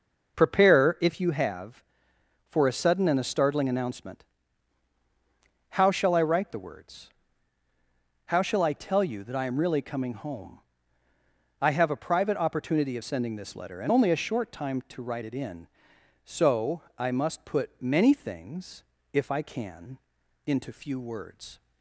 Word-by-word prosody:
Prepare, 185 -6 +7
if 170 0 0
you 175 -1 +2
have, 110 - -4 0.7
for 145 -4 +3
a 125 - 0
sudden 175 +5 +2
and 140 -4 +3
a - - -2
startling 140 +1 +1
announcement. 125 0 -6 1.4
How 190 +1 +4
shall 185 -1 +2
I 165 -1 +4
write 170 +5 0
the 115 - -8
words? 90 - -17 1.2
How 175 +2 +2
shall 200 -1 0
I 155 -3 +2
tell 195 +7 0
you 105 - -6
that 125 +4 -9
I 130 0 -1
am 130 +2 -4
really 155 -3 +1
coming 130 -4 -5
home? 135 +5 -11 1.0
"I - - +4
have 165 +1 +3
a 145 - -2
private 195 +7 0
opportunity 155 -6 -1
of 115 - -10
sending 120 -3 -4
this 105 +1 -11
letter, 90 -1 -12
and - - 0
only 230 -6 +5
a 160 - 0
short 230 0 -2
time 135 -3 -5
to 125 - -14
write 120 -2 -6
it 110 +1 -12
in; 90 - -8 0.6
so 155 +10 +1 0.2
I 125 0 -2
must 150 +5 -2
put - - -2
many 160 - +5
things, 165 - -12 0.3
if 140 -1 0
I 140 +2 -1
can, 120 - -11 0.5
into 135 -5 -2
few 135 -3 -8
words. 115 -3 -12
140 Hz, 160 wpm, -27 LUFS, 125-170 Hz, 1.4 s, Prepare